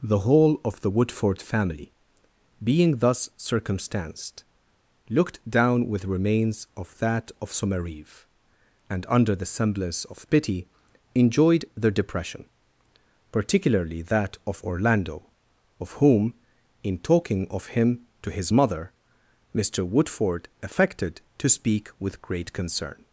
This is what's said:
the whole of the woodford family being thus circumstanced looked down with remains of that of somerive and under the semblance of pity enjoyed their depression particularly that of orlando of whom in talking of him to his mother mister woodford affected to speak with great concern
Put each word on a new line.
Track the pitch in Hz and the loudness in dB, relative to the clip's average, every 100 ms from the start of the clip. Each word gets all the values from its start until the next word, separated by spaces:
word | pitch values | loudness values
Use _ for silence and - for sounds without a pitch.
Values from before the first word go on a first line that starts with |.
the | 110 104 | 0 0
whole | 101 156 156 151 | 4 6 6 2
of | 110 - | -4 -4
the | 104 | -2
woodford | 104 120 - 104 95 | 0 0 0 -2 -2
family | - 113 95 73 71 _ _ _ _ _ _ _ | -4 -2 -2 -4 -14 _ _ _ _ _ _ _
being | 113 156 170 127 | 0 2 2 2
thus | 120 127 - - | 0 0 -6 -8
circumstanced | - 113 - 95 - 104 80 - - - _ _ _ _ _ _ - | -4 -2 -2 -4 -4 -6 -6 -12 -14 -16 _ _ _ _ _ _ -4
looked | 120 175 - 117 | -2 -2 -6 -2
down | 117 120 123 117 | 2 4 2 0
with | 101 95 | -4 -2
remains | 92 98 110 110 107 - | -2 2 2 0 -2 -12
of | - 90 - | -14 -14 -4
that | 113 113 - - | -2 -2 -6 -12
of | 104 | -10
somerive | - 101 95 85 76 73 - _ _ _ _ _ _ _ | -4 -2 -2 -4 -10 -16 -20 _ _ _ _ _ _ _
and | 92 90 | -6 0
under | 120 110 92 | 2 4 0
the | |
semblance | 95 - 107 98 90 - - | -4 -2 -2 0 -4 -6 -10
of | - - | -16 0
pity | 151 147 92 - _ _ _ _ | 0 2 -6 -8 _ _ _ _
enjoyed | 127 120 135 160 170 - - | 2 4 6 4 4 0 -2
their | 110 | 0
depression | 101 - 92 90 - - _ _ _ _ _ _ _ _ | 0 -2 -6 -8 -12 -18 _ _ _ _ _ _ _ _
particularly | 113 98 196 156 104 82 82 | -4 2 2 4 2 0 -8
that | 82 110 98 - - | 0 0 0 -6 -8
of | 98 | -8
orlando | 101 87 113 107 82 78 _ _ _ _ _ _ | -6 0 2 2 0 -8 _ _ _ _ _ _
of | 90 | -12
whom | - 147 110 110 - _ _ _ _ | 4 6 6 2 -4 _ _ _ _
in | 101 90 | -6 -6
talking | - 170 - 98 95 | 2 2 2 -2 -2
of | 95 - | -8 -4
him | 120 117 120 - _ | 0 2 0 -10 _
to | - | -8
his | 95 90 | -6 2
mother | 117 131 80 85 _ _ _ _ _ _ | 2 2 -2 -8 _ _ _ _ _ _
mister | 107 101 - | -2 -2 -2
woodford | 90 117 165 - 101 85 - _ | 0 2 0 0 -2 -2 -10 _
affected | 104 - 190 - 90 - _ - | -8 0 0 0 -6 -6 _ -4
to | 139 | 0
speak | - 117 107 - _ | 0 2 0 -2 _
with | 95 - | -6 -6
great | - 90 85 | -8 -8 -6
concern | - 87 - 71 - _ | -6 -6 -6 -8 -12 _